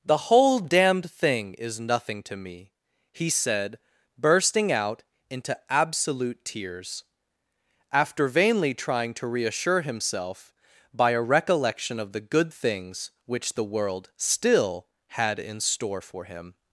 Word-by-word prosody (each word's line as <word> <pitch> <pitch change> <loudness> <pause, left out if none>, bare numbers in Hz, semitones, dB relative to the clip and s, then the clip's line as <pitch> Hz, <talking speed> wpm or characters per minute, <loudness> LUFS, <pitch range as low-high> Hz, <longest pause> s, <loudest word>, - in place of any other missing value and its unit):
"The 155 +7 +1
whole 260 +2 +8
damned 185 0 +4
thing 110 -11 0
is 115 -1 -8
nothing 115 -3 -3
to - - -11
me," 95 0 -15 0.4
he 165 0 -4
said 100 -9 0 0.4
bursting 190 +6 +4
out 105 +1 -2 0.3
into 130 -2 -6
absolute 145 -6 0
tears, 90 -4 -9 0.9
after 145 0 +2
vainly 170 - +3
trying 115 -1 -3
to 125 - -8
reassure 120 +10 0
himself 110 - -5 0.4
by 120 -1 +3
a 120 0 +1
recollection 140 -2 +1
of 105 -2 -8
the 110 - -6
good 155 +10 0
things 95 -11 -5
which 120 0 -4
the - - -2
world 100 -3 -5
still - - +2 0.2
had 105 -1 -1
in 110 0 -10
store 100 -2 -1
for - - -13
him. 85 +1 -15
120 Hz, 135 wpm, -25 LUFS, 105-155 Hz, 0.9 s, whole